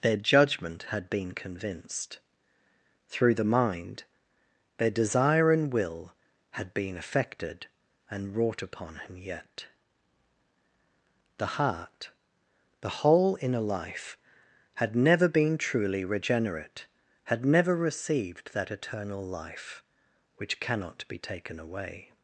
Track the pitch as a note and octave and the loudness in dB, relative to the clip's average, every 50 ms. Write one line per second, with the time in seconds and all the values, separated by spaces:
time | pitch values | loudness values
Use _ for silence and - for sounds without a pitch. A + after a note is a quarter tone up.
0 | - A#2 A2 G2+ G#2+ - C#3 C#3+ C#3+ C#3 - - - E2 E2 F2 - - - G#2 | 4 4 2 4 4 6 8 8 8 6 2 -6 -6 -10 -10 -10 -8 -6 -6 -6
1 | F2+ - - G2+ F#2+ F2+ E2+ - - G2 F2+ F2 - G#2 F2+ D#2+ - - - - | -4 -2 -4 -4 -2 -4 -8 -10 -10 -10 -10 -6 -6 -6 -6 -8 -12 -10 -10 -10
2 | - _ - - _ _ _ _ _ _ _ _ _ _ _ _ _ _ _ _ | -10 _ -14 -20 _ _ _ _ _ _ _ _ _ _ _ _ _ _ _ _
3 | _ _ - - B2+ A#2+ A2+ G#2 G#2+ G#2+ A#2 B2+ B2 A2 F2+ E2+ F2 G2 G#2 - | _ _ 0 4 4 4 4 4 2 4 4 4 4 2 0 -4 -8 -12 -14 -16
4 | - _ _ _ _ _ _ _ _ _ _ _ _ _ _ - A#2 A2+ G2+ A2+ | -18 _ _ _ _ _ _ _ _ _ _ _ _ _ _ 0 0 0 2 2
5 | A2+ G#2 - B2+ C3 C#3+ D#3 D#3+ D#3+ D#3+ D#3+ D#3+ D#3 C#3+ B2 A#2 G2 E2 E2 E2 | 0 2 4 4 4 6 4 4 6 4 4 4 2 0 0 0 0 0 -4 -10
6 | E2+ - _ _ _ _ _ _ _ _ - - G2+ F#2 _ G#2 G2 F#2+ F#2 E2+ | -12 -14 _ _ _ _ _ _ _ _ -8 -8 -8 -6 _ -4 -4 -4 -6 -8
7 | - - - C#3 A#2+ - - - E2+ D#2+ C#2+ - - - _ _ _ _ _ _ | -10 0 0 0 0 0 -6 -10 -8 -8 -8 -12 -16 -20 _ _ _ _ _ _
8 | _ _ G#2 G2 G2 G2 G2 A2+ A#2 A2+ G#2+ - G2 F2 - - F#2 E2 E2 D#2+ | _ _ -8 -6 -6 -4 0 0 0 0 0 -4 -10 -12 -12 -12 -12 -12 -12 -14
9 | - - F#2 F2+ F2+ F#2 F2 D#2+ - _ _ - - - _ _ _ _ _ _ | -14 -14 -14 -12 -8 -8 -8 -10 -10 _ _ -18 -18 -18 _ _ _ _ _ _
10 | _ _ _ _ _ _ _ _ _ _ _ _ _ _ _ _ _ _ _ _ | _ _ _ _ _ _ _ _ _ _ _ _ _ _ _ _ _ _ _ _
11 | _ _ _ _ _ _ _ - G#2 G2 - - D3 C3 F#2 E2 E2+ - _ _ | _ _ _ _ _ _ _ -6 -6 -4 0 0 2 0 0 -2 -10 -14 _ _
12 | - - _ _ _ _ _ _ _ _ _ _ _ _ _ _ - G#2 - - | -18 -18 _ _ _ _ _ _ _ _ _ _ _ _ _ _ -8 -8 -6 2
13 | - D3 D#3+ F3+ F#3 F#3+ F#3 - C#3 B2+ B2+ A#2 A2 G#2 G2+ F2+ E2 F2 - - | 6 6 8 8 6 2 0 0 -2 -2 0 0 0 0 -2 -2 -4 -8 -10 -12
14 | - - - _ _ _ _ _ _ _ _ _ _ _ _ - A#2+ A2 A2 A#2+ | -12 -14 -16 _ _ _ _ _ _ _ _ _ _ _ _ -2 -2 0 2 4
15 | B2+ D#3 F3 E3 F3+ E3+ D3+ D#3+ D3+ D#3 D#3+ D3+ - - - B2 G#2 G2 F#2+ G2 | 6 6 6 6 4 4 4 4 4 4 2 -2 -2 -2 0 0 0 2 0 -2
16 | F#2 F#2 G#2 G2+ - - B2 A#2 A2+ G#2 E2+ D#2 D#2 - _ - - _ _ _ | -2 -2 -4 -4 0 0 2 2 2 0 -2 -6 -10 -12 _ -20 -20 _ _ _
17 | _ _ _ _ _ - A#2 A2+ B2 C#3 D3+ E3+ F3 F3+ F3+ E3+ E3+ D#3 C#3+ - | _ _ _ _ _ -2 -2 2 4 4 4 6 4 4 0 0 0 -2 -2 -4
18 | - - D#3 C3+ G2+ F2+ E2+ - - - - G#2 F#2+ - G#2+ - - - - G#2+ | -2 -2 0 0 0 -4 -8 -14 -16 -6 -6 -6 -4 -4 -6 -10 -8 -8 -8 -6
19 | G#2 G2+ G2+ G2 F#2+ F#2 F#2 E2+ D#2+ D#2+ - - - - - - _ _ _ _ | -6 -6 -6 -6 -6 -6 -6 -8 -8 -10 -12 -12 -14 -14 -16 -16 _ _ _ _
20 | _ _ _ _ _ _ _ - G#2 - - - - - A#2+ G#2+ F#2 E2 - - | _ _ _ _ _ _ _ -12 -8 -8 -8 -8 -4 -2 -2 -2 -2 -6 -10 -14
21 | - _ - F2+ - - G2+ F2 _ - E2 D#2+ D#2+ D#2+ F2+ G2 G2 F2+ - F2+ | -12 _ -12 -12 -8 -10 -10 -10 _ -12 -14 -12 -12 -10 -10 -8 -8 -8 -10 -14
22 | - - _ _ | -16 -20 _ _